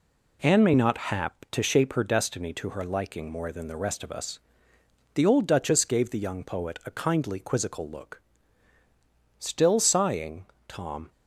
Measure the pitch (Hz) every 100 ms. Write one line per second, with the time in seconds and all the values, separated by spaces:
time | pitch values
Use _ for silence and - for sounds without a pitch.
0 | _ _ _ _ 139 202 208 139 117 -
1 | - 101 82 _ - - - 139 135 -
2 | 104 113 - 90 87 - 101 98 90 95
3 | 98 85 78 82 85 80 80 80 101 -
4 | - 78 - - _ _ _ _ _ _
5 | _ - 170 277 202 147 - 156 - 120
6 | 117 107 98 92 87 95 85 - - -
7 | 160 165 110 98 - 123 104 - 76 73
8 | - - _ _ _ _ _ _ _ _
9 | _ _ _ _ - - 165 220 - 180
10 | 196 92 78 82 - _ - - 85 76
11 | 80 _